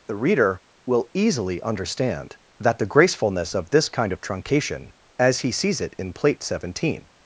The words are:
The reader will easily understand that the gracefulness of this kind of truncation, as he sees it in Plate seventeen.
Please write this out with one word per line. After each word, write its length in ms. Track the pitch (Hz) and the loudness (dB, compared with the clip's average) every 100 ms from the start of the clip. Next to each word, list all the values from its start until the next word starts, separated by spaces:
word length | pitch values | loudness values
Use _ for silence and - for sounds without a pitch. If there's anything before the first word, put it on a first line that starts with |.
| - | -8
The 80 | |
reader 460 | 104 139 196 101 95 _ _ - | -2 2 4 4 2 _ _ -2
will 240 | 120 - | 0 0
easily 480 | 185 220 139 92 90 | 0 0 0 -2 -4
understand 720 | 113 107 92 - 127 78 67 - _ _ | -4 -4 -6 -2 -2 -2 -10 -18 _ _
that 200 | 113 117 | 0 2
the 80 | 107 | 4
gracefulness 640 | 143 185 - 110 92 85 | 6 6 2 0 0 -2
of 160 | 101 85 | -4 2
this 180 | 151 - | 2 2
kind 240 | - 107 | -2 -2
of 80 | 90 | -4
truncation, 720 | - 95 - 147 - 71 98 _ _ - | -6 -8 0 -2 0 -8 -12 _ _ 2
as 200 | 127 127 | 2 4
he 120 | 131 | -2
sees 300 | - 196 160 | 0 -2 -2
it 160 | 85 - | -4 -6
in 160 | 95 | -8
Plate 300 | - 147 - | 0 0 0
seventeen. 640 | - 87 90 - 165 95 - _ | -4 -6 -6 -4 -4 -4 -10 _